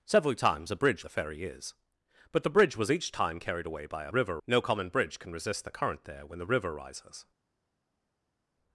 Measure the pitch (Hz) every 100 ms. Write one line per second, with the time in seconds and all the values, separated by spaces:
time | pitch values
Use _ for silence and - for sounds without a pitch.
0 | - 214 147 117 113 76 82 98 139 104
1 | - - 78 78 90 65 - _ _ _
2 | _ _ - 160 160 151 185 110 107 165
3 | - - 90 85 - 87 80 78 76 80
4 | 76 117 120 82 - 120 117 107 92 131
5 | 85 - 90 82 107 101 - - 131 80
6 | - 69 73 85 90 123 92 76 67 67
7 | - - - _ _ _ _ _ _ _
8 | _ _ _ _ _ _ _